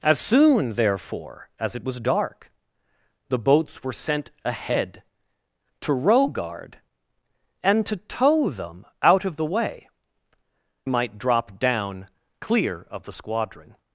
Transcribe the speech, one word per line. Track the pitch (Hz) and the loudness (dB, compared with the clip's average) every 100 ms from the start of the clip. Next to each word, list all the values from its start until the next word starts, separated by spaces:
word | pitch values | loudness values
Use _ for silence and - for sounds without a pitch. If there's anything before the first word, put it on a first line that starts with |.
As | 151 151 | 2 0
soon, | - 254 311 254 127 | 4 6 6 6 2
therefore, | 104 110 98 - 98 73 - - _ | 2 2 2 -4 -10 -10 -16 -20 _
as | 110 | -6
it | 120 | -4
was | 127 123 | -6 -4
dark, | 117 180 196 - - _ _ _ _ _ _ _ _ | 0 0 -2 -8 -20 _ _ _ _ _ _ _ _
the | 123 | 0
boats | 113 147 156 - | 4 4 2 -8
were | 131 | -8
sent | 120 - 151 143 _ | -6 -4 -4 -4 _
ahead | 123 117 - 127 95 - _ _ _ _ _ _ _ _ | -6 -6 -2 -2 -2 -10 _ _ _ _ _ _ _ _
to | - | -2
row | 131 147 240 220 | 0 4 4 2
guard, | 107 85 85 87 - _ _ _ _ _ _ _ _ | -2 -6 -10 -14 -20 _ _ _ _ _ _ _ _
and | 190 220 | 2 2
to | 214 196 | 0 -6
tow | - - 269 320 247 | -10 2 2 4 0
them | 101 85 87 - _ | -4 -10 -12 -20 _
out | 143 190 | 4 4
of | 190 | 2
the | 151 | -4
way, | 156 190 151 80 _ _ _ _ _ _ _ _ _ _ - | -2 -2 -2 -6 _ _ _ _ _ _ _ _ _ _ -2
might | 127 123 104 | -2 -2 -4
drop | 127 120 - 95 | 0 0 0 -2
down | 127 117 101 95 92 _ _ _ | 0 0 -4 -8 -14 _ _ _
clear | - 226 127 85 - | -2 0 0 -4 -10
of | 98 | -12
the | - | -10
squadron. | - - 113 107 - 78 - _ | -14 -6 -4 -4 -8 -20 -20 _